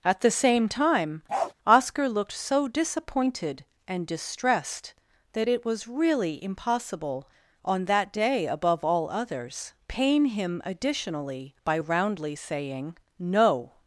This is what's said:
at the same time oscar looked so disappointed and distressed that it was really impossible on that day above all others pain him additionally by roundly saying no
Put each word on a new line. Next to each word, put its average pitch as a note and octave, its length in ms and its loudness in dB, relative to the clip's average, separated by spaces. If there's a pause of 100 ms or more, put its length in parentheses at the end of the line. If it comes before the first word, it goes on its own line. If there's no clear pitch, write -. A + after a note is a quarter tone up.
at F#3 180 2
the A#3 100 6
same A#3+ 360 4
time G3+ 540 0 (460)
oscar C4 420 6
looked G#3 240 -2
so C#4 340 0
disappointed C4 960 -2 (220)
and F3+ 200 -4
distressed - 880 -2 (380)
that A3+ 160 0
it A#3+ 180 0
was A3+ 240 -4
really B3+ 540 0
impossible F#3 880 -4 (360)
on F#3 220 0
that G3+ 260 2
day G#3+ 340 0
above D#3 380 2
all E3 240 2
others D3 640 -8 (140)
pain C#4+ 400 2
him F#3+ 380 -2
additionally D3 880 -6 (100)
by D#3 140 0
roundly E3 580 -2
saying C#3+ 600 -6 (200)
no F3 540 2 (160)